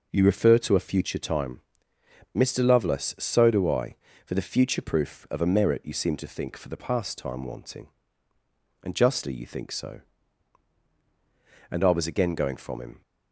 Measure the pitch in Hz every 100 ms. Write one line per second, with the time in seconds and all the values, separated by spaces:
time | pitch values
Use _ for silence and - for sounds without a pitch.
0 | _ 101 98 - 113 117 - 95 - 95
1 | - - - 78 67 64 _ _ _ _
2 | _ _ - - 127 - 123 123 98 71
3 | - - - - 117 110 90 67 57 -
4 | _ _ _ 92 - 123 127 - - 80
5 | 71 - - 73 85 101 95 69 71 76
6 | 85 73 76 - 67 - - - - 123
7 | 101 - 67 64 65 57 - 110 - _
8 | _ _ _ _ _ _ _ _ 92 90
9 | 120 - - 62 58 67 52 - 50 53
10 | _ _ _ _ _ _ _ _ _ _
11 | _ _ _ _ _ - - 87 92 85
12 | 82 80 90 82 69 65 - 60 60 58
13 | _ _ _